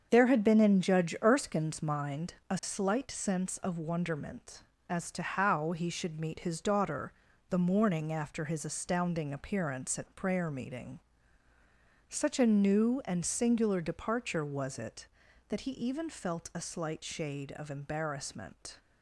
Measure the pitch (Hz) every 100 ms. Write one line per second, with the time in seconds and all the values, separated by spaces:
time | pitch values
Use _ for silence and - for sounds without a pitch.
0 | _ 233 247 262 208 220 214 190 175 185
1 | 170 175 - 277 - 165 156 - 156 147
2 | 143 143 175 - _ 185 - - 190 226
3 | - - - 185 185 - 190 170 156 170
4 | 170 151 151 - - - _ _ - 175
5 | - - - - 202 165 156 170 170 -
6 | 175 156 160 - 180 160 - 208 185 143
7 | 110 _ _ _ _ 180 175 196 220 160
8 | 156 160 147 - 156 160 156 - - 180
9 | 175 170 147 139 - 202 156 131 127 -
10 | - - 190 185 170 135 120 123 120 -
11 | _ _ _ _ _ _ _ _ _ _
12 | _ - 302 - 240 208 196 202 226 262
13 | - 175 170 - 240 233 220 185 160 165
14 | - 233 - 170 147 139 135 127 113 -
15 | - _ _ _ _ 208 269 262 240 277
16 | 330 - 185 170 - 170 - - 156 160
17 | - - 151 143 139 - 147 143 143 151
18 | 160 139 - - 87 - - - _ _